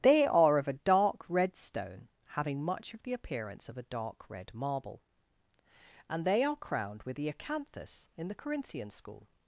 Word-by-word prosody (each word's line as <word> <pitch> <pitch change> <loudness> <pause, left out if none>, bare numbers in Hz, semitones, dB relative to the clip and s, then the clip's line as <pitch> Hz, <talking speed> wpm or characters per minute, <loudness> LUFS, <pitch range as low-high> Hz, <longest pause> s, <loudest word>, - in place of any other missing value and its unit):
They 285 +3 +10
are 160 - +8
of 140 - 0
a 135 0 -3
dark 195 +1 +5
red 180 +1 +2
stone - - 0 0.2
having 145 -1 -2
much 185 +6 -3
of 225 - -15
the 250 - -4
appearance 115 - -5
of - - -13
a 125 - -8
dark 115 -2 -8
red 90 +1 -11
marble; 135 +3 -5 1.1
and 165 +1 -3
they 205 +7 +5
are 295 +1 +1
crowned 105 - -5
with 130 +1 -7
the 145 +1 -3
acanthus 295 - -5
in 170 +2 -7
the 205 - -6
Corinthian 285 - -6
school. - - -7
160 Hz, 175 wpm, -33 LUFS, 130-215 Hz, 1.1 s, They